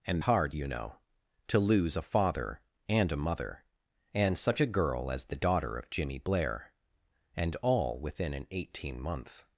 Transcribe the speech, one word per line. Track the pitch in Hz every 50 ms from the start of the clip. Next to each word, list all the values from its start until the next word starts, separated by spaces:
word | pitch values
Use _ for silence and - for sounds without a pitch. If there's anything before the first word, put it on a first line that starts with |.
| _
And | - 92 82
hard, | 73 123 120 98 78 71 73
you | 76 71
know, | 69 62 58 55 55 - _ _ _ _ _ _ _ _ _ _ -
to | - 107
lose | 101 101 110 101 85 82 -
a | 82
father, | - - - 110 98 90 76 73 58 52 53 - _ _ _ _ _ -
and | 107 110 101 85
a | 78
mother, | 73 73 82 85 - 62 50 50 - _ _ _ _ _ _ _ _ _ _ -
and | 104 104 95 92 -
such | - 123 117 -
a | 156
girl | 123 98 98 82 71 62 62 64 65
as | 65 65 -
the | - 71
daughter | 69 - 90 92 85 - 58 55
of | 60 - _
Jimmy | - - 78 69 67 65
Blair; | - 92 95 90 80 62 55 55 - - _ _ _ _ _ _ _ _ _ _ _ _ _
and | 87 85 85 82
all | - - 110 117 117 76 60 58 64
within | 71 73 - - 90 78
an | 71 67 - _
eighteen | - 95 78 - - - - 71 64 62
month. | 67 85 85 65 60 - - - - _ _